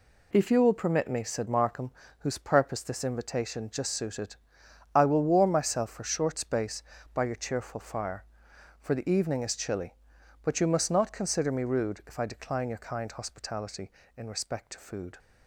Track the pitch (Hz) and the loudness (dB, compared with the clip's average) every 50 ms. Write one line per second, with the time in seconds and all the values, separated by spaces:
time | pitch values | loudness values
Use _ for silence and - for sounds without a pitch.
0 | _ - - _ _ _ - 202 190 - 240 247 247 240 220 - - 170 165 156 | _ -20 -20 _ _ _ 4 4 6 6 6 6 6 6 4 4 0 2 4 2
1 | - - 131 117 110 - - - 113 110 120 120 120 113 - - 127 127 _ - | 2 2 -2 -2 -2 -4 -4 -4 -2 0 2 2 2 2 0 -6 -10 -10 _ -16
2 | - - - _ - 147 - - _ - - 143 135 - 135 - - - 127 - | -20 -20 -20 _ -4 -4 -4 -4 _ 4 4 4 4 4 -6 -8 -6 -8 -6 -4
3 | - 131 123 117 117 - - 123 117 - - 120 110 107 - - 135 - - - | -4 -4 -4 -4 -6 -4 -4 -4 -4 -2 -6 -8 -8 -6 -6 -6 -4 -4 -4 -4
4 | 120 107 - - 107 - - _ _ _ _ _ - - - - - _ _ 143 | -4 -6 -4 -8 -8 -8 -10 _ _ _ _ _ -20 -20 -20 -20 -20 _ _ 6
5 | 147 139 147 156 151 156 170 185 196 190 175 156 131 - - 127 113 - - - | 6 6 4 2 4 4 6 6 6 6 4 2 2 0 -2 -2 -2 -4 -6 -10
6 | 110 - - - 156 156 - - - _ 135 117 110 107 - - - - - - | -6 -6 -2 0 -2 -2 -2 -4 -6 _ -2 -2 -2 -2 -6 -12 -14 -18 -20 -20
7 | - - - 131 127 120 117 - - - 135 123 - - - 113 - - - 113 | -20 -6 -2 -2 -2 -2 -2 -6 -4 -4 -4 -4 -4 -6 -12 -12 -10 -6 -6 -4
8 | 107 95 92 95 - _ _ _ _ - - - - - - _ - - 143 127 | -4 -4 -6 -8 -12 _ _ _ _ -20 -20 -20 -20 -20 -20 _ -2 -2 -2 0
9 | - 170 180 190 180 160 143 127 120 117 - - - - 110 98 87 - _ _ | 2 2 2 2 2 0 -2 -2 -2 -4 -4 -6 -2 -2 -2 -2 -4 -8 _ _
10 | _ - - - - - - _ - 156 151 - 175 165 165 160 - - 170 185 | _ -20 -20 -20 -20 -20 -20 _ -4 -2 0 2 2 4 4 2 2 2 2 2
11 | 220 - - - 202 - - 170 151 143 131 131 127 123 131 127 117 107 104 - | 2 0 -4 -6 -4 -2 0 0 0 0 0 0 0 0 2 0 0 0 -4 -8
12 | - - - - 120 110 117 - - - 139 127 127 123 113 107 - - 127 117 | -12 -12 -6 -6 -6 -6 -6 -12 -8 -6 -4 -4 -2 -4 -6 -8 -8 -8 -6 -6
13 | 117 110 - - 113 - _ - - - 113 107 107 101 - - 98 - _ - | -6 -8 -8 -10 -12 -12 _ -12 -10 -8 -6 -6 -6 -8 -10 -12 -12 -14 _ -20
14 | - _ _ - 117 113 104 - - _ 127 107 _ _ - - - - 113 98 | -20 _ _ -12 -12 -10 -8 -10 -6 _ -8 -8 _ _ -18 -18 -14 -12 -10 -8
15 | 92 90 - - _ _ _ _ _ | -8 -10 -12 -16 _ _ _ _ _